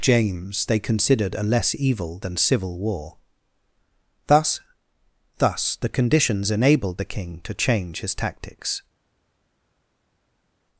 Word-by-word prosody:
James 100 Hz, -6 st, +2 dB
they 110 Hz, -2 st, +1 dB
considered 110 Hz, 0 st, +2 dB
a 105 Hz, -, -4 dB
less 115 Hz, 0 st, +2 dB
evil 100 Hz, -11 st, -2 dB
than 95 Hz, -2 st, -7 dB
civil 90 Hz, 0 st, +2 dB
war. 95 Hz, -7 st, -5 dB, 1.1 s
Thus 150 Hz, -, +5 dB, 0.8 s
Thus -, -, +1 dB
the -, -, -4 dB
conditions 120 Hz, -6 st, +2 dB
enabled 110 Hz, -5 st, +3 dB
the 100 Hz, -, -4 dB
king 85 Hz, -4 st, -9 dB
to -, -, -8 dB
change 95 Hz, -9 st, -1 dB
his -, -, -1 dB
tactics. -, -, -5 dB
105 Hz, 110 wpm, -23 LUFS, 90-120 Hz, 1.1 s, Thus